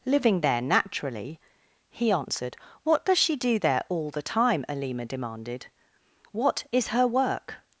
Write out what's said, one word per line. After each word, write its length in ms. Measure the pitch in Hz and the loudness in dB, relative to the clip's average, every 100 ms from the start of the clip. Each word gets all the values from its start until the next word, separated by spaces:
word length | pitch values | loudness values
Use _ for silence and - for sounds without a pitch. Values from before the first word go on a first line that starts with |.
Living 360 | - 277 233 185 | 2 4 4 4
there 220 | 151 120 | 2 2
naturally," 760 | 127 170 - - 139 113 113 160 _ _ _ _ _ | 2 0 0 -6 -6 -6 -10 -12 _ _ _ _ _
he 240 | - 233 | -2 0
answered. 460 | 175 131 - 127 - - - | 2 -2 -6 -6 -8 -20 -6
"What 240 | 311 320 | 0 2
does 140 | - 370 | 2 2
she 160 | - | 2
do 240 | 294 247 226 | 0 0 2
there 260 | 151 131 - | 2 0 0
all 220 | 175 151 | -4 -2
the 140 | 147 | -6
time?" 420 | - - 247 170 131 | -4 0 2 2 -2
Alima 380 | 139 135 123 | -4 -4 -4
demanded. 640 | 120 131 120 113 113 123 - _ _ _ _ _ _ | -4 -4 -6 -6 -8 -8 -10 _ _ _ _ _ _
"What 340 | 208 262 - - | 0 0 0 -2
is 160 | 247 - | -2 0
her 180 | 233 | 2
work?" 560 | 254 240 247 123 - - _ _ | 2 2 0 -2 -6 -16 _ _